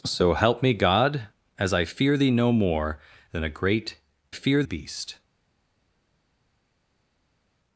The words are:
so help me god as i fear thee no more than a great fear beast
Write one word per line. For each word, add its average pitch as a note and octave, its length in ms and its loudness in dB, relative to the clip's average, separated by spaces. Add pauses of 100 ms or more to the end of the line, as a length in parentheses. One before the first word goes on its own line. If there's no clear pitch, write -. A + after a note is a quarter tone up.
so F2 300 2
help A2+ 300 2
me C3 100 2
god G#2+ 540 0 (320)
as F#2+ 140 0
i F2+ 120 0
fear C#3 320 0
thee C#3 140 2
no A#2+ 200 2
more D#2+ 480 0 (340)
than E2 100 -2
a D#2 60 -2
great G2+ 480 -2 (340)
fear C#3+ 320 0
beast - 540 -10 (2500)